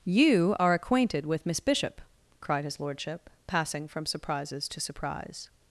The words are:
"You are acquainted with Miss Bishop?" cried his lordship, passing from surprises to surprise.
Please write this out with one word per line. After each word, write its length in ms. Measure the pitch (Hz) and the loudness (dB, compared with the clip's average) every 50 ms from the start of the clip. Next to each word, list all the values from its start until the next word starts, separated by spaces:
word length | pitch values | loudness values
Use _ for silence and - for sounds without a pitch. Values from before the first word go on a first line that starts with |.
| _ | _
"You 520 | 180 180 226 302 320 247 180 170 185 208 | 2 4 6 6 8 8 6 6 4 4
are 160 | - 180 175 175 | 4 4 4 4
acquainted 540 | 170 - - 254 254 254 214 - 147 147 | 2 2 2 4 4 4 2 0 -4 -2
with 180 | 151 160 156 _ | -2 -4 -2 _
Miss 140 | 175 165 - | -4 -4 0
Bishop?" 420 | _ 269 285 - - - - - - _ _ _ _ _ _ _ | _ 2 2 2 0 -4 -6 -12 -20 _ _ _ _ _ _ _
cried 260 | - - 151 143 147 | -4 -2 -2 -2 -2
his 140 | 143 143 - | -6 -6 -6
lordship, 500 | 147 143 143 - - 151 160 175 _ - _ _ _ | -6 -6 -6 -6 -8 -8 -10 -10 _ -20 _ _ _
passing 420 | - 185 165 156 - - 147 151 | -2 0 0 0 0 -4 -6 -8
from 200 | 151 - 160 156 | -6 -8 -6 -6
surprises 600 | - - 156 - - 151 143 143 147 - 143 - - | -4 -6 -6 -4 -4 -4 -4 -4 -8 -8 -8 -8 -8
to 100 | - 156 | -6 -8
surprise. 720 | - - 143 - - 143 143 - - - - - - _ _ _ _ _ | -8 -8 -6 -8 -8 -6 -6 -8 -10 -12 -14 -16 -16 _ _ _ _ _